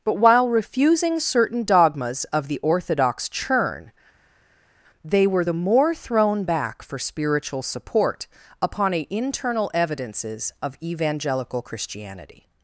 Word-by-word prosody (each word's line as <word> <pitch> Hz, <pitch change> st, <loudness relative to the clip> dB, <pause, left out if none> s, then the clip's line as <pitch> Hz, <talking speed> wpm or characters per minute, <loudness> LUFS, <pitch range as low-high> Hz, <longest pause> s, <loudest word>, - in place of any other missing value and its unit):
But 215 Hz, -, 0 dB
while 235 Hz, +3 st, +7 dB
refusing 310 Hz, -, +2 dB
certain 240 Hz, -5 st, +1 dB
dogmas 155 Hz, -, +3 dB
of 155 Hz, -2 st, -2 dB
the 145 Hz, -2 st, -4 dB
orthodox 155 Hz, -6 st, 0 dB
churn, -, -, -1 dB, 1.1 s
they 195 Hz, +4 st, +4 dB
were 185 Hz, -3 st, +1 dB
the 170 Hz, -1 st, -1 dB
more 235 Hz, -, +3 dB
thrown 210 Hz, -, +1 dB
back 170 Hz, -5 st, -3 dB
for 135 Hz, -, -9 dB
spiritual 150 Hz, -1 st, -3 dB
support -, -, -2 dB, 0.3 s
upon 195 Hz, -2 st, 0 dB
a 160 Hz, -4 st, -3 dB
internal 235 Hz, 0 st, -2 dB
evidences 125 Hz, -10 st, -3 dB
of 140 Hz, -1 st, -6 dB
evangelical 150 Hz, -7 st, -3 dB
Christianity. 105 Hz, -5 st, -11 dB
170 Hz, 120 wpm, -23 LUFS, 140-220 Hz, 1.1 s, while